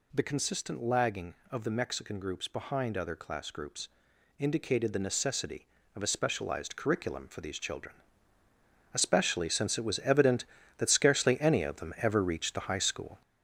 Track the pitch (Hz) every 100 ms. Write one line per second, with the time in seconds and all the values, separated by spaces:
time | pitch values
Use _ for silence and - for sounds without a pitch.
0 | _ 139 - 143 - 190 - 147 120 123
1 | 120 98 87 - _ 127 113 110 123 -
2 | - 104 95 90 - 113 - 139 123 95
3 | 85 80 - 76 - - 73 - - _
4 | _ _ _ _ 143 151 - 123 113 101
5 | 98 - 139 - 76 71 _ _ _ 107
6 | 101 - 131 - - 76 - - 135 170
7 | - 69 67 - 78 - - 71 - -
8 | _ _ _ _ _ _ _ _ _ -
9 | - 185 - - 82 - 104 - 113 -
10 | - 139 135 123 - - - - 113 -
11 | 143 139 - 127 151 131 73 76 80 -
12 | 113 104 90 80 - - - 95 - -
13 | - - _ _